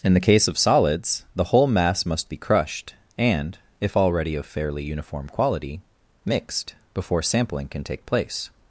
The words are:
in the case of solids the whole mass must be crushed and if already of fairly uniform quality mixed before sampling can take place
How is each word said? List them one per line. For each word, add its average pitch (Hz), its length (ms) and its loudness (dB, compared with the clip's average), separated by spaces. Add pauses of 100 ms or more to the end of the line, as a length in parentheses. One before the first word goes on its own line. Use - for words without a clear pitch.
in 95 100 6
the 92 60 6
case 107 280 6
of 87 100 -4
solids 98 680 2 (100)
the 90 100 0
whole 135 220 4
mass 92 380 2
must 82 240 -4
be - 80 -10
crushed - 560 -2 (240)
and 92 400 -2 (220)
if - 180 -2
already 85 380 2
of 71 100 -6
fairly 73 380 -4
uniform 73 440 -8
quality 82 540 -4 (440)
mixed - 500 -6 (180)
before 87 280 -2
sampling 73 460 -2
can 71 160 -8
take - 220 -10
place - 460 -6 (180)